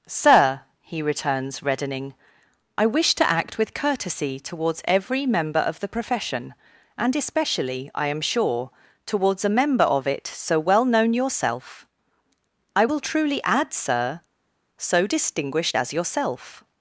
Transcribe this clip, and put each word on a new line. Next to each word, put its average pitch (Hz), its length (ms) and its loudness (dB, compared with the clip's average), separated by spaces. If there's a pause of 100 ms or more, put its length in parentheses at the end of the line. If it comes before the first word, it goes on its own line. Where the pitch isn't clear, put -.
"Sir," 147 540 6 (200)
he 160 200 -8
returns, 139 600 -2
reddening, 135 540 -4 (640)
"I 214 80 4
wish 277 300 2
to - 140 2
act - 280 -2
with 220 160 -2
courtesy 165 640 -4
towards 160 460 -4
every 196 400 0
member 160 340 0
of 156 200 -2
the 202 80 -6
profession, 139 680 -6 (420)
and 247 180 0
especially, 139 760 -2
I 147 140 -2
am 151 140 -2
sure, 131 500 -2 (340)
towards 196 400 0
a 202 40 2
member 247 340 2
of 139 240 2
it - 220 -2
so - 300 -2
well 190 260 4
known 233 300 4
yourself 175 720 -4 (920)
I 208 100 6
will 285 160 2
truly 294 440 0
add, - 300 0
sir, 123 480 -2 (560)
so 180 280 2
distinguished 160 720 -2
as - 180 0
yourself. 170 680 -4 (180)